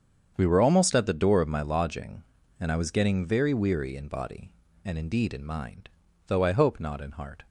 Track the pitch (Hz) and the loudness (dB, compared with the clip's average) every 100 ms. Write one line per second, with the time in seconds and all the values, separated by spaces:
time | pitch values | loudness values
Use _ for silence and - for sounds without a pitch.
0 | _ _ _ - 90 90 127 180 180 131 | _ _ _ 0 4 6 6 4 4 2
1 | 101 80 95 101 76 76 73 78 85 - | 0 0 4 4 2 -2 -2 0 -2 -4
2 | 60 - _ _ _ _ 85 80 82 107 | -12 -16 _ _ _ _ -4 -2 0 0
3 | 104 95 85 113 147 131 101 82 67 67 | 0 0 0 0 0 2 2 0 -2 -8
4 | 73 67 64 - - _ _ _ 101 80 | -8 -8 -8 -10 -18 _ _ _ -8 -6
5 | 80 113 107 69 71 80 60 50 - _ | -2 -2 -2 -4 -8 -8 -8 -16 -20 _
6 | _ _ _ 95 90 98 147 - 80 71 | _ _ _ 0 2 4 2 0 -8 -6
7 | 69 - 71 69 - | -10 -10 -12 -14 -20